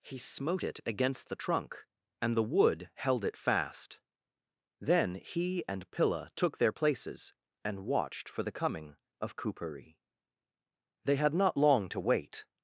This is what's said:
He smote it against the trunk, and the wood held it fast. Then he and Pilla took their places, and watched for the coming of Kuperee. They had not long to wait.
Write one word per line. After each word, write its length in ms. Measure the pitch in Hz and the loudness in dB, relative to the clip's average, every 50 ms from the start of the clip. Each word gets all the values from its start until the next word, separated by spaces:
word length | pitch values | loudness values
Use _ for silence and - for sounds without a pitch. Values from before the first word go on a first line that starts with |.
He 160 | _ - 139 | _ -10 -10
smote 480 | 123 - - - - 139 151 185 185 - | -8 -8 -8 -6 -4 -2 -2 -2 -2 -2
it 160 | 80 - - _ | -4 -6 -4 _
against 440 | 120 107 101 123 131 135 - - - | -4 0 2 2 0 0 -2 -6 -8
the 60 | - | -8
trunk, 500 | - - - 170 123 76 - - - - _ _ _ _ _ _ _ | -6 -2 0 0 0 -2 -6 -14 -18 -18 _ _ _ _ _ _ _
and 140 | 117 117 117 | 0 2 2
the 80 | 113 110 | 2 2
wood 460 | 113 143 196 180 113 82 80 87 - _ | 2 4 6 6 6 4 2 -8 -14 _
held 300 | - - 135 131 117 98 | -2 0 2 2 2 0
it 120 | 92 - | -2 -4
fast. 640 | - - 131 110 92 76 69 - - - - - _ _ _ _ _ _ _ _ _ _ _ _ _ _ _ _ _ | -2 0 2 2 2 0 -2 -6 -10 -10 -10 -12 _ _ _ _ _ _ _ _ _ _ _ _ _ _ _ _ _
Then 360 | 104 117 175 175 123 92 90 | 0 2 2 2 2 0 -2
he 480 | 92 - - - 170 175 180 185 185 - | -6 -10 -6 -4 -2 -2 0 -2 -4 -4
and 220 | - 98 98 90 _ | -4 -6 -6 -6 _
Pilla 380 | - - 165 117 90 78 76 - _ | 0 2 2 2 2 -2 -4 -10 _
took 220 | - 190 160 - | -2 -2 -2 2
their 140 | - 120 110 | 4 2 2
places, 640 | - - 156 151 139 - - 80 65 - - - _ _ _ _ _ _ _ | 4 2 2 2 2 0 -4 -8 -6 -6 -8 -10 _ _ _ _ _ _ _
and 220 | 107 101 98 95 | -6 -6 -4 -4
watched 440 | 110 139 117 76 67 - - - - | 0 0 0 0 -2 -6 -12 -12 -8
for 140 | - - 98 | -6 -4 -4
the 80 | 104 | -4
coming 460 | - - 165 156 101 80 78 73 73 _ _ _ _ _ | -4 -2 -4 -2 -2 -4 -8 -12 -16 _ _ _ _ _
of 140 | 110 110 - | -8 -8 -8
Kuperee. 600 | - - 110 95 - 87 80 76 69 65 80 80 _ _ _ _ _ _ _ _ _ _ _ _ _ _ _ _ _ _ _ _ _ _ | -6 -6 -6 -6 -4 -8 -8 -8 -10 -14 -18 _ _ _ _ _ _ _ _ _ _ _ _ _ _ _ _ _ _ _ _ _ _ _
They 120 | 135 143 | 0 2
had 180 | 135 151 151 143 | 2 2 2 2
not 240 | 180 196 190 - | 4 2 2 4
long 320 | 139 147 147 139 113 95 87 | 4 6 6 6 4 2 -2
to 100 | - 98 | -4 -2
wait. 460 | 87 113 127 95 73 _ - - - _ _ _ | 2 2 2 2 0 _ -12 -14 -14 _ _ _